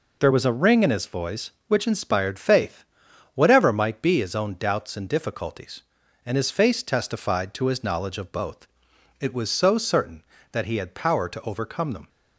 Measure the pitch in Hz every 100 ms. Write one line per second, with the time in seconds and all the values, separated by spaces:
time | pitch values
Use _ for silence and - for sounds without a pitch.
0 | _ _ 139 131 131 120 190 240 190 101
1 | - 92 85 107 - _ _ 208 233 214
2 | - 196 98 98 - 202 110 - _ _
3 | _ - _ - 165 269 165 107 107 110
4 | 165 175 92 110 107 92 104 104 - 107
5 | 98 156 - - 85 - - - _ _
6 | _ _ - 131 131 - 226 233 - 127
7 | - 110 - 90 95 - 131 127 107 85
8 | 95 92 92 - 87 - _ _ _ _
9 | _ _ 139 123 110 - 185 220 - 160
10 | - 80 _ _ _ 123 101 110 92 -
11 | 165 147 87 - - 104 110 - 156 92
12 | - _ _